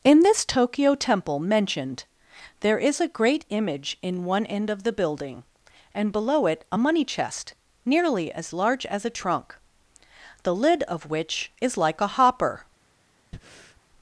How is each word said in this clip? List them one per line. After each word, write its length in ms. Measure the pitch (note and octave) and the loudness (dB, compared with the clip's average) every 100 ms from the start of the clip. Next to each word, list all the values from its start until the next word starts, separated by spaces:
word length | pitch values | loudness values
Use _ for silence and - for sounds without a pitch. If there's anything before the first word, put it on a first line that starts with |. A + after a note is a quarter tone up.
In 180 | B3+ D4+ | 8 8
this 240 | F#4 A4 | 8 4
Tokyo 500 | - C4 B3 - C#4 | 0 0 0 2 2
temple 440 | C#4 - G3+ F3 C#3+ | 2 0 0 0 -4
mentioned 640 | E3+ G#3+ G3 D#3 C3 B2+ - _ _ - - _ | 0 0 0 -4 -6 -10 -16 _ _ -20 -20 _
there 180 | G#3 G#3+ | 0 2
is 200 | C4+ C#4+ | 0 0
a 160 | E4 | -4
great 300 | - A3+ D#4 - | 2 0 0 -4
image 500 | G#3 G#3 C#3+ C#3+ - | -4 -2 -4 -8 -8
in 240 | F3+ F3+ | -6 -6
one 220 | F3 G3 G#3+ | -2 -2 -2
end 240 | G3+ G#3 | -4 -4
of 100 | G3+ | -4
the 100 | G#3+ | -4
building 520 | G#3 E3+ D3 C#3+ B2 - _ _ - _ | -2 -2 -2 -10 -12 -20 _ _ -20 _
and 180 | - G#3 | -4 -2
below 360 | G#3 A3 D4+ F#3+ | -2 0 2 2
it 180 | D#3+ - | -2 -4
a 60 | G3 | 0
money 280 | C4+ E4 | 2 0
chest 500 | C4+ - B2 - - - _ _ | -2 -4 -6 -6 -14 -20 _ _
nearly 480 | A#3+ D#4 F4 G#3+ D#3 | 0 2 2 0 -2
as 220 | - E3 | -8 -8
large 320 | E3+ G#3 B3+ - | -2 0 -2 -4
as 180 | G3+ | -6
a 120 | A#3 A#3 | -6 -6
trunk 420 | F#3 D3+ - - _ _ _ _ _ - - - | -2 -4 -4 -20 _ _ _ _ _ -20 -20 -6
the 120 | - F3+ | -4 2
lid 280 | D4 E4+ | 2 2
of 260 | - E3+ D3 | -2 -6 -4
which 420 | D#3 D#3+ - - _ | -6 -4 -8 -10 _
is 160 | B3+ G#3 | -4 0
like 240 | D#3+ D#3+ | 0 0
a 160 | G3+ - | -4 4
hopper. 500 | B3+ - D3+ G2 - _ _ _ _ _ _ - - - - _ _ _ | 2 4 -2 -2 -16 _ _ _ _ _ _ -18 -18 -20 -20 _ _ _